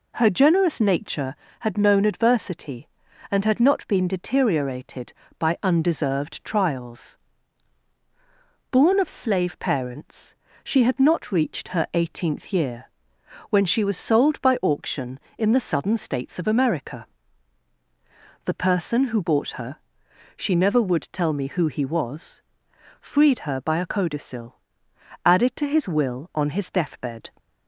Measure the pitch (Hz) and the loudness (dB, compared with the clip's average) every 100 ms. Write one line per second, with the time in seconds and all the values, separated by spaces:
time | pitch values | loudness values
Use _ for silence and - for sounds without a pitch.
0 | _ - 240 175 285 370 370 - 202 180 | _ 0 2 6 4 6 2 2 0 0
1 | - - 131 - _ _ 220 185 208 202 | -2 -6 -6 -8 _ _ -4 2 4 4
2 | 208 - 226 247 - - - 120 - _ | 2 2 2 2 -2 -8 -8 -10 -12 _
3 | _ - - 202 208 208 247 - - 190 | _ -20 -2 0 0 4 4 2 0 0
4 | 180 185 - 277 254 160 139 127 127 131 | 0 -2 -2 0 2 0 -2 -6 -8 -10
5 | 120 _ _ _ 160 170 190 170 165 160 | -10 _ _ _ -2 0 2 2 2 0
6 | 139 139 147 - - 214 180 131 123 120 | 0 -2 -4 -10 -4 0 0 -2 -10 -16
7 | - - _ _ _ _ _ _ _ _ | -20 -20 _ _ _ _ _ _ _ _
8 | _ _ _ _ _ _ _ 254 311 392 | _ _ _ _ _ _ _ 4 4 4
9 | 359 - 233 190 180 - - 143 127 123 | 0 -4 -2 0 0 -4 -2 -2 -2 -10
10 | - - - _ _ _ - 269 233 - | -14 -16 -18 _ _ _ -2 2 2 4
11 | 269 330 - 180 156 - - 180 - 170 | 2 2 0 0 0 -4 -4 -2 0 0
12 | 170 - 170 147 - 185 139 117 - _ | -2 -2 -2 -4 -4 -2 -2 -6 -16 _
13 | _ _ _ - - 202 196 - 202 190 | _ _ _ -20 -2 0 2 0 0 -2
14 | - 226 285 294 262 254 175 147 - - | 2 4 4 2 0 2 0 0 -4 -8
15 | 123 131 _ - 214 247 - 143 185 226 | -8 -10 _ -2 0 2 0 -2 0 -2
16 | - 127 - - 170 220 262 156 - 117 | -2 -6 -4 -4 -2 0 0 -2 -6 -14
17 | - _ _ _ _ _ _ _ _ _ | -14 _ _ _ _ _ _ _ _ _
18 | _ _ - _ - - 185 180 - 233 | _ _ -20 _ -6 -2 0 0 0 0
19 | 262 220 170 147 - - 120 147 _ _ | 2 0 2 0 0 -8 -10 -12 _ _
20 | _ _ - - - 175 190 240 190 170 | _ _ -20 -10 -2 2 4 2 2 -2
21 | - - 170 147 135 - 160 - 135 160 | -2 -4 -2 -2 -4 -2 -2 0 -2 -2
22 | 120 151 - - _ _ _ _ - _ | -4 -8 -14 -20 _ _ _ _ -20 _
23 | - - 302 254 - 135 143 160 180 208 | -4 4 4 4 -2 -4 -2 -2 -2 -2
24 | 180 147 - 123 117 _ _ _ _ _ | -2 -4 -8 -10 -10 _ _ _ _ _
25 | - - 175 180 247 - 285 302 202 151 | -20 0 4 4 2 0 0 0 2 0
26 | 135 123 160 - 147 165 - 185 151 - | 0 -4 -6 -2 -2 -2 -2 -2 -2 -6
27 | 120 113 - _ _ _ | -10 -10 -16 _ _ _